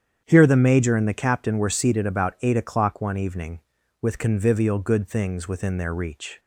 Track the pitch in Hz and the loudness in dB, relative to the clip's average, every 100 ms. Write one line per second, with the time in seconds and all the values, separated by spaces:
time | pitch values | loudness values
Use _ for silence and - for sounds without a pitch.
0 | _ _ _ 165 151 131 127 131 120 113 | _ _ _ 6 8 6 6 4 2 0
1 | 107 101 131 123 - 107 104 - 127 110 | 0 -2 -2 -2 -2 -2 -2 0 -2 0
2 | 101 95 90 _ 123 117 - 117 107 - | -2 -2 -4 _ -2 -2 -2 -2 -2 -2
3 | 104 98 98 90 80 85 _ _ _ _ | -6 -4 -6 -6 -10 -12 _ _ _ _
4 | 117 - 113 107 113 110 107 101 92 110 | -6 -2 -2 0 0 2 0 -2 0 -2
5 | 101 113 95 92 87 92 98 90 85 85 | 0 -4 -4 -6 -8 -6 -4 -4 -4 -4
6 | 85 76 - - | -6 -10 -16 -16